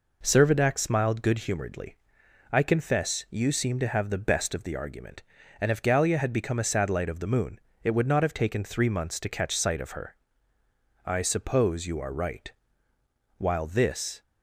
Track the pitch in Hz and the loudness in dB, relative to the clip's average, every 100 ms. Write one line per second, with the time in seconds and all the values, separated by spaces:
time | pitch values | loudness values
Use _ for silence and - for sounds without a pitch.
0 | _ _ - 131 147 143 139 - - 110 | _ _ 2 6 6 6 2 0 0 2
1 | 110 113 110 113 - 85 62 - - _ | 2 0 0 0 -2 -6 -6 -12 -14 _
2 | _ _ _ _ _ 123 139 160 - 110 | _ _ _ _ _ 0 4 2 2 0
3 | 80 - - 107 123 139 127 127 123 110 | 0 -6 -6 -2 0 0 -2 -2 0 -2
4 | 104 95 110 76 - - 90 67 71 62 | -2 -2 0 0 0 -6 -6 -6 -8 -10
5 | 57 - _ - - - 107 110 120 131 | -14 -18 _ -20 -20 -6 -2 0 4 4
6 | 165 160 131 117 - 120 110 107 101 90 | 4 2 0 -2 -2 -2 0 0 2 0
7 | 85 82 87 123 80 110 _ _ 113 113 | -2 -4 0 0 0 -8 _ _ 0 2
8 | 123 147 156 - 113 104 101 - 120 98 | 2 2 2 0 -2 0 -4 0 2 2
9 | 82 - 104 - 87 - - 80 64 - | -4 -6 -6 -4 -2 0 0 -2 -6 -10
10 | - _ _ _ _ _ _ _ _ _ | -12 _ _ _ _ _ _ _ _ _
11 | - 90 90 101 - 131 107 85 90 78 | -4 -2 0 -2 0 2 2 0 -4 -6
12 | 67 69 87 - - _ _ _ _ _ | -4 -4 -4 -6 -16 _ _ _ _ _
13 | _ _ _ _ 90 87 80 98 110 - | _ _ _ _ -2 0 0 2 2 0
14 | - - _ _ | -8 -10 _ _